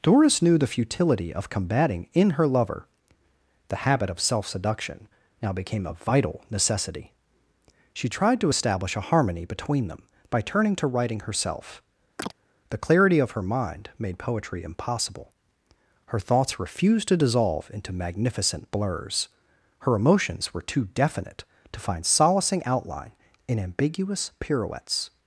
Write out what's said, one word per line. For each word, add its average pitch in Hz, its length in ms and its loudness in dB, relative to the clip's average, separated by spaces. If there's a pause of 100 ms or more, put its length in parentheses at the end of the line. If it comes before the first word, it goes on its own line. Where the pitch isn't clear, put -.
Doris 277 380 6
knew 170 160 6
the 160 100 4
futility 120 640 0
of - 200 -6
combating 101 600 0
in 190 180 6
her 156 160 2
lover 127 400 0 (800)
the - 200 -4
habit 131 220 2
of 87 100 -8
self 110 280 -2
seduction 101 600 -6 (360)
now 101 100 -2
became 92 320 -4
a 78 80 -8
vital 117 560 0
necessity. 98 640 -4 (800)
She - 160 -4
tried 226 320 2
to 190 80 2
establish 95 480 0
a 101 120 -6
harmony 90 380 2
between 120 440 -2
them - 160 -12 (260)
by 117 120 2
turning 208 360 0
to 143 100 -2
writing 120 340 -2
herself. - 600 -6 (880)
The - 100 -6
clarity 180 400 4
of 127 140 2
her 101 100 -4
mind 101 560 -4
made 98 200 -6
poetry 101 440 -6
impossible. - 680 -8 (760)
Her 110 140 -2
thoughts - 380 2
refused 202 500 0
to 180 80 6
dissolve 117 560 2
into 98 200 -10
magnificent 87 800 -4
blurs. - 580 -4 (520)
Her 120 160 2
emotions 131 580 2
were - 80 -6
too 113 320 -2
definite - 480 -2 (300)
to - 80 -12
find 85 260 -4
solacing 185 580 4
outline - 480 -4 (360)
in 117 100 0
ambiguous 156 800 -2
pirouettes. - 720 -4 (160)